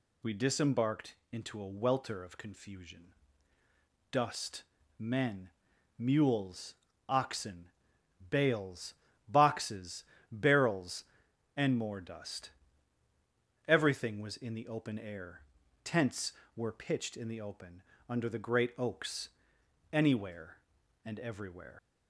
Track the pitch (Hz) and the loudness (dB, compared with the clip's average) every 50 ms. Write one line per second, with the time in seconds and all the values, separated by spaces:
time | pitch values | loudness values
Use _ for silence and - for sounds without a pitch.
0 | _ _ _ _ - 113 107 98 123 135 131 - 156 143 127 120 113 110 107 - | _ _ _ _ -6 -6 -2 0 0 0 2 2 2 2 4 4 2 2 0 -6
1 | - - - _ _ _ - 117 113 - - 107 101 95 98 101 110 123 131 135 | -10 -18 -20 _ _ _ -10 -10 -8 -8 -10 -8 -8 -8 -6 0 2 2 2 2
2 | - - 110 92 90 90 - - - 107 98 - - 104 98 92 90 82 82 87 | 0 -6 -8 -8 -10 -12 -14 -14 -14 -14 -14 -14 -14 -14 -14 -14 -14 -18 -20 -20
3 | 87 92 _ _ _ _ _ _ _ _ _ _ _ _ _ _ _ _ _ _ | -20 -20 _ _ _ _ _ _ _ _ _ _ _ _ _ _ _ _ _ _
4 | _ _ - 131 120 104 - - - - - - - _ _ _ _ _ _ - | _ _ -2 0 0 0 -4 -8 -8 -8 -10 -14 -18 _ _ _ _ _ _ -10
5 | 110 113 123 135 131 120 101 95 92 92 _ _ _ _ _ _ _ _ _ - | -4 -2 0 0 0 -2 -4 -8 -12 -16 _ _ _ _ _ _ _ _ _ -4
6 | 117 127 139 151 151 135 120 107 98 92 90 - - - - _ _ _ _ _ | 0 4 6 6 6 6 6 2 0 -6 -10 -14 -14 -16 -16 _ _ _ _ _
7 | _ - 135 131 127 - - - - 110 95 85 87 - _ _ _ _ _ _ | _ 0 2 2 2 0 -6 -8 -8 -8 -10 -12 -18 -20 _ _ _ _ _ _
8 | _ _ _ _ 92 - - 143 143 135 120 107 98 95 90 85 - - - _ | _ _ _ _ -4 0 2 4 4 4 2 0 -4 -8 -10 -12 -14 -14 -14 _
9 | _ _ _ _ _ - 101 143 147 143 - - - - 110 95 92 87 - - | _ _ _ _ _ 4 8 8 8 8 6 0 -6 -6 -8 -10 -10 -12 -12 -14
10 | - _ - - _ _ 117 107 95 147 143 143 131 117 101 95 90 87 - - | -14 _ -20 -20 _ _ -10 0 4 6 6 8 6 4 2 0 -6 -10 -12 -12
11 | - _ _ _ _ _ _ _ _ _ _ 143 143 135 127 117 113 107 101 98 | -12 _ _ _ _ _ _ _ _ _ _ 0 2 4 4 2 0 -2 -6 -8
12 | 87 82 85 80 - - - - - - _ _ _ _ _ _ _ _ _ _ | -10 -12 -14 -14 -12 -12 -12 -12 -12 -16 _ _ _ _ _ _ _ _ _ _
13 | _ _ _ _ _ _ _ _ _ _ _ _ _ - 160 160 151 147 131 - | _ _ _ _ _ _ _ _ _ _ _ _ _ 4 6 6 6 4 4 2
14 | - 113 104 104 104 104 98 - 135 117 113 110 120 117 113 113 - 113 107 110 | -2 -4 -4 -6 -8 -8 -10 -8 -8 -6 -6 -6 -8 -8 -8 -8 -6 -6 -8 -8
15 | 113 107 104 98 90 87 85 - - _ _ _ _ _ _ _ _ - - 170 | -8 -10 -10 -10 -10 -12 -14 -20 -20 _ _ _ _ _ _ _ _ 0 4 4
16 | 147 120 - - - - - - - _ _ 117 117 110 - - - - 165 - | 4 4 2 -2 -6 -6 -8 -12 -20 _ _ -6 -6 -6 -6 -10 -4 -4 -4 -4
17 | - - - - 120 113 113 113 107 104 98 _ 95 87 90 92 _ _ - _ | -4 -8 -8 -8 -8 -8 -8 -8 -8 -10 -10 _ -16 -18 -18 -20 _ _ -20 _
18 | _ - 123 120 117 117 110 113 101 117 120 120 120 120 - - 127 117 - - | _ -2 -2 0 0 0 -4 -4 -2 2 4 4 4 4 0 -2 -4 -4 -4 -6
19 | - - - - - - _ _ _ _ _ _ _ _ _ _ _ _ - 151 | -10 -8 -8 -8 -10 -10 _ _ _ _ _ _ _ _ _ _ _ _ 2 4
20 | 156 147 131 110 101 95 85 85 80 82 - _ _ _ _ _ _ _ _ _ | 6 6 4 4 0 -6 -10 -12 -16 -18 -20 _ _ _ _ _ _ _ _ _
21 | _ 113 107 107 123 117 110 98 104 92 87 87 82 65 76 - _ _ _ _ | _ -8 -8 -6 -6 -8 -6 -6 -10 -10 -10 -12 -14 -16 -18 -20 _ _ _ _
22 | _ | _